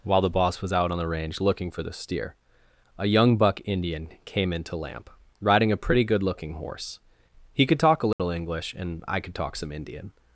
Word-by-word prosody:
While 95 -3 +4
the 95 - +2
boss 90 0 +1
was 95 0 -4
out 90 -1 +2
on 85 - -2
the 85 -1 -3
range 80 -1 -4
looking 95 -2 0
for - - -7
the - - -9
steer, - - -6 0.6
a 95 - -4
young 110 +3 +6
buck 100 -2 +4
Indian 85 -5 -4 0.2
came 95 -3 -1
into 85 +1 -6
lamp, 80 -5 -10 0.3
riding 105 +2 +5
a 105 - +2
pretty 125 - +3
good 110 -3 +1
looking 90 -5 -4
horse. 75 -1 -9 0.5
He 135 - +5
could 160 0 +3
talk 160 0 +6
a 115 - +2
little 90 -5 -1
English 85 0 -5
and 85 -3 -8
I - - -1
could - - -13
talk - - -5
some 75 - -7
Indian. 75 -1 -11
90 Hz, 215 wpm, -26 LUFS, 85-105 Hz, 0.6 s, young